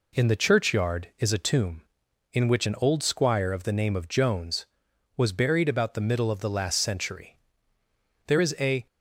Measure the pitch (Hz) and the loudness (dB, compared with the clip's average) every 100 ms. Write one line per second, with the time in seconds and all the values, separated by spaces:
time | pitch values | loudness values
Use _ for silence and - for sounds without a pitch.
0 | _ - 120 107 - 208 - 107 87 87 | _ 0 2 2 4 4 4 0 0 -2
1 | 87 _ 107 107 - 147 92 80 _ _ | -8 _ -2 0 0 0 0 -6 _ _
2 | _ _ _ 123 120 120 104 - 127 156 | _ _ _ -2 2 2 0 0 0 0
3 | - - 131 110 92 95 101 104 107 95 | -2 0 2 2 0 -2 -2 0 0 -2
4 | 85 - 131 95 85 - - _ _ _ | -2 0 2 0 -6 -8 -10 _ _ _
5 | _ - 120 92 127 165 156 123 113 - | _ -2 -2 0 0 2 0 0 -2 -2
6 | 107 123 113 104 107 101 92 - - 92 | -2 0 0 -2 -2 -2 -2 -2 -2 -4
7 | - 90 - _ _ _ _ _ _ _ | -6 -10 -18 _ _ _ _ _ _ _
8 | _ _ - 151 175 160 135 131 - _ | _ _ 0 2 2 0 -2 -2 -6 _